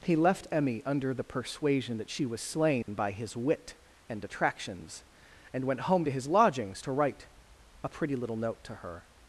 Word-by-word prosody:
He 175 -3 +4
left 180 +4 +4
Emmy 135 -8 +1
under 135 -1 0
the 130 - -4
persuasion 130 -1 -1
that 110 - -8
she 155 - -1
was 115 -3 -5
slain 140 -10 +1
by 100 - 0
his 105 +1 -8
wit 135 +7 -1 0.3
and - - -7
attractions - - -3 0.5
and 130 +1 -2
went 135 -1 0
home 185 0 +4
to 145 - 0
his 135 +1 -4
lodgings 155 - +5
to 135 - -5
write 135 -4 0 0.6
a - - -3
pretty 145 -5 -2
little 120 -3 -4
note 115 0 -4
to - - -11
her. - - -12
130 Hz, 185 wpm, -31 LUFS, 115-155 Hz, 0.6 s, lodgings